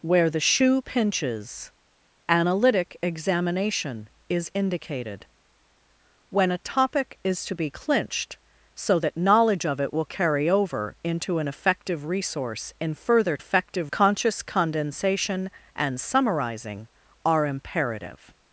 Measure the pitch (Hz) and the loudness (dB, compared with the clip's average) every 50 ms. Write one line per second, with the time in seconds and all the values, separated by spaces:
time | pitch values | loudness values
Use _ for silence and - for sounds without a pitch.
0 | - 160 180 180 170 165 151 156 - - - - 262 262 262 269 - - - 254 | 2 4 4 4 4 4 2 0 0 2 2 4 4 4 4 2 0 -2 -2 0
1 | 220 208 - - 160 131 117 107 104 - - - - - _ _ _ _ _ _ | 0 0 0 -2 -2 -2 -4 -4 -8 -12 -14 -16 -16 -18 _ _ _ _ _ _
2 | _ _ _ _ _ - 165 170 170 175 185 196 226 262 220 190 175 _ - - | _ _ _ _ _ 2 2 4 4 2 2 4 4 4 4 2 -2 _ -6 -4
3 | - 180 165 160 151 196 180 175 180 175 175 185 202 214 208 - - 147 120 110 | -4 -4 -4 -2 -2 0 0 0 0 0 -2 -2 -2 -2 -4 -4 -6 -6 -8 -8
4 | 107 - _ _ _ _ 180 175 170 - _ 202 196 190 180 165 - - 156 127 | -12 -14 _ _ _ _ -4 -4 -4 -4 _ -2 -2 0 -2 -4 -6 -6 -6 -6
5 | 120 110 101 92 - _ _ _ _ _ _ _ _ _ _ _ _ _ _ _ | -6 -8 -10 -12 -14 _ _ _ _ _ _ _ _ _ _ _ _ _ _ _
6 | _ _ _ _ _ _ - 202 190 180 180 180 _ - - 269 262 262 - 294 | _ _ _ _ _ _ 2 2 2 2 2 -2 _ -4 0 2 2 2 2 -2
7 | 262 _ - _ _ 190 185 - - - 180 165 165 147 - - - - 294 214 | -4 _ -10 _ _ -2 -2 -2 -4 -8 -4 -4 -4 -6 -6 -8 -2 0 0 0
8 | 123 - - - - _ - _ _ _ _ _ _ _ _ - - - 190 170 | 0 -2 -6 -8 -8 _ -14 _ _ _ _ _ _ _ _ -8 0 2 2 2
9 | 143 - _ 160 180 196 208 226 233 226 202 165 - 160 139 131 143 - - 160 | 2 0 _ 0 4 6 6 6 6 4 2 0 -2 -2 -2 -2 -2 -2 -2 -2
10 | 156 _ - - 185 165 147 143 147 165 185 202 202 175 - 117 107 104 - _ | -4 _ -2 0 0 2 2 2 2 2 2 2 2 0 -2 -4 -4 -6 -8 _
11 | - 170 165 170 - - 175 160 151 143 139 - - 190 180 _ - - 175 147 | -6 -4 -4 -4 -2 -2 -2 -2 -2 -4 -6 0 2 2 2 _ -2 -4 -4 -4
12 | 143 156 180 196 180 - - 151 131 120 110 - - - - _ 170 160 156 - | -4 -4 -4 -4 -4 -6 -6 -6 -6 -4 -6 -8 -10 -14 -8 _ -4 -4 -4 -4
13 | - - 233 233 208 180 151 - - - - 185 - _ - 185 160 143 - - | 0 4 4 4 4 2 -2 -4 -4 2 2 2 2 _ -6 -4 -4 -4 2 4
14 | 202 196 208 - - 226 202 - - - - 196 170 160 156 156 151 147 139 - | 4 4 4 2 0 -2 -2 -2 -10 -2 0 0 2 2 0 -2 -2 -2 -4 -2
15 | - 196 190 196 - - 190 190 185 - - - - _ _ - 151 139 127 127 | -2 0 0 0 -2 -4 -2 -4 -4 -8 -10 -18 -20 _ _ -4 -2 -2 -2 -6
16 | - - - 262 269 233 180 151 127 117 117 107 - 107 104 101 110 _ _ _ | -6 0 2 4 4 4 2 0 0 -2 -4 -8 -8 -8 -10 -10 -12 _ _ _
17 | _ _ _ _ _ 160 160 156 151 143 139 135 - - - 175 143 123 113 104 | _ _ _ _ _ 2 4 4 2 0 -2 -4 -8 -4 -2 -2 -2 0 -4 -6
18 | 98 87 64 - - - - _ _ _ | -8 -12 -14 -16 -20 -20 -20 _ _ _